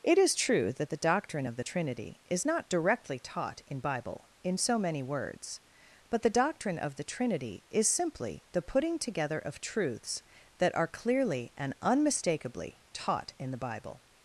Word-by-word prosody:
It 335 - +6
is 370 -5 +9
true 240 - +3
that 150 +3 -4
the 160 - -3
doctrine 165 -3 +2
of 120 -2 -5
the 125 - -4
Trinity 125 - -4
is 180 0 +1
not 320 +2 +1
directly 175 - +2
taught 120 -1 -6
in 140 -3 -7
Bible 130 -3 -4 0.2
in 180 +1 0
so 235 +4 +4
many 165 -8 -1
words, 140 +2 -6 0.5
but 235 -1 +1
the 235 - +7
doctrine 240 - +2
of 145 -2 -4
the 145 - -7
Trinity 145 - -2
is 220 0 +5
simply 350 +2 +1
the 180 - +2
putting 305 - +1
together 160 - -1
of 145 - -8
truths - - -2 0.4
that 180 -1 +4
are 165 - +3
clearly 230 - 0
and 135 -1 -4
unmistakably 220 - +1
taught - - -2
in 130 -1 -6
the 130 - -6
Bible. 115 -4 -8
165 Hz, 175 wpm, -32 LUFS, -, 0.5 s, is